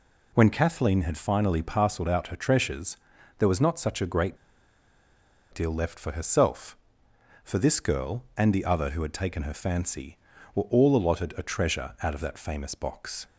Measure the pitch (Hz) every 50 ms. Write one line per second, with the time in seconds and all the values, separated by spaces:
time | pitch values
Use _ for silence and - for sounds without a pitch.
0 | _ _ _ _ _ _ _ - 113 104 - - 151 170 - - 131 104 95 95
1 | 82 80 76 - - - 101 104 107 98 85 80 80 - - 104 104 101 - -
2 | 85 82 87 90 - - 87 - - - 131 127 - - 71 69 82 - - _
3 | _ _ _ _ - - _ - 110 98 92 90 135 165 160 - - 110 - -
4 | 101 87 - 85 87 95 - _ _ _ _ _ _ _ _ _ _ _ _ _
5 | _ _ _ _ _ _ _ _ _ _ - - 85 80 80 80 85 - - -
6 | - - 76 82 80 - - 156 131 78 64 - - - - _ _ _ _ _
7 | _ _ _ _ _ _ - - _ - - 95 101 151 151 - - - 76 67
8 | 65 69 98 120 - - _ - 107 107 98 98 - 80 90 80 73 69 73 82
9 | 78 76 - - 98 90 - 85 73 73 76 - - 95 87 87 87 - - 67
10 | 65 80 - _ _ _ _ - - - - 101 98 - - 120 135 143 139 120
11 | 90 85 82 - 87 78 - - - - - - 90 80 - - 64 65 - -
12 | - 82 73 71 80 73 - - - - 78 73 69 69 - _ - 69 - -
13 | - - - - - _ _